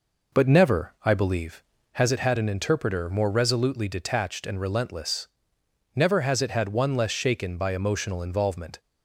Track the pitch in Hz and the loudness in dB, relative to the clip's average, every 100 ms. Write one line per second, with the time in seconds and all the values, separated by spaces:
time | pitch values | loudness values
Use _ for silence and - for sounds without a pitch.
0 | _ _ _ - 131 151 175 87 87 _ | _ _ _ 2 6 6 6 2 -2 _
1 | 110 101 95 90 82 - _ _ _ - | 0 2 2 0 -4 -12 _ _ _ 0
2 | 120 127 127 117 107 98 - 160 117 92 | 0 2 0 0 0 -2 0 0 0 -2
3 | 85 98 104 107 120 123 127 123 104 92 | -2 0 0 2 2 2 0 0 -4 -4
4 | - 120 98 - - 98 95 104 123 85 | -4 -2 -2 -8 -8 -4 -2 -2 -4 -8
5 | 76 - - _ _ _ _ _ _ 127 | -6 -8 -10 _ _ _ _ _ _ 0
6 | 175 196 131 131 123 117 104 104 139 127 | 2 2 0 0 0 -2 -2 0 0 0
7 | 107 - 131 120 92 87 95 92 101 104 | -2 0 -2 -2 -4 -4 -4 -2 -2 -2
8 | - 90 87 92 101 87 80 - _ _ | -4 -6 -4 0 0 -2 -12 -16 _ _